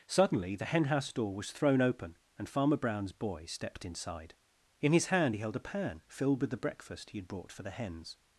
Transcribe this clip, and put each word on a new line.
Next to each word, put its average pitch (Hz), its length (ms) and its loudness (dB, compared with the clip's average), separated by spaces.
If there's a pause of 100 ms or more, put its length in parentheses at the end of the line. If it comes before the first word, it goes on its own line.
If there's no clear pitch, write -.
Suddenly 110 480 4
the 110 100 -6
henhouse 147 480 2
door 104 220 0
was 101 160 -6
thrown 135 300 4
open 123 360 0 (200)
and 101 120 -8
Farmer 139 280 2
Brown's 104 340 -2
boy 87 340 -6
stepped - 400 -10
inside. 82 480 -8 (460)
In 147 140 4
his 165 140 6
hand 156 280 4
he 101 60 -4
held 110 160 -4
a 120 40 -2
pan 135 480 -6
filled 135 340 0
with 127 100 0
the 123 60 -4
breakfast - 520 -8
he 107 80 -8
had 92 100 -8
brought 92 240 -10
for 98 120 -12
the 98 60 -6
hens. 87 480 -8 (220)